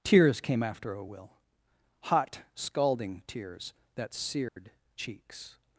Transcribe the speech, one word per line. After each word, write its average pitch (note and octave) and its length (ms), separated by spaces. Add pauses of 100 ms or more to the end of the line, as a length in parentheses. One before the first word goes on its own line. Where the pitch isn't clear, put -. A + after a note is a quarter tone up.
Tears E3 380
came A#2+ 200
after A2 300
a G2 140
will, F#2+ 300 (680)
hot, - 380 (160)
scalding A#2 720
tears F#2 460 (200)
that A2+ 200
seared A#2 580 (240)
cheeks. - 640 (200)